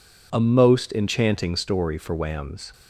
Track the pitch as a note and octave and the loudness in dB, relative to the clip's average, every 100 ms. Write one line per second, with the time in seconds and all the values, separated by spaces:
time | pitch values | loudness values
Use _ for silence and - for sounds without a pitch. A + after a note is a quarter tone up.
0 | _ _ _ A#2 A#2 B2 B2 C3 - A2+ | _ _ _ 0 2 6 6 4 2 -4
1 | G#2 - A2 G#2 F2 F2 - F#2+ E2+ E2 | -2 0 0 0 -4 -6 -4 -2 -2 -6
2 | - D#2+ D#2 D2+ C#2+ F#2 - - | -8 -6 -4 -6 -10 -14 -18 -20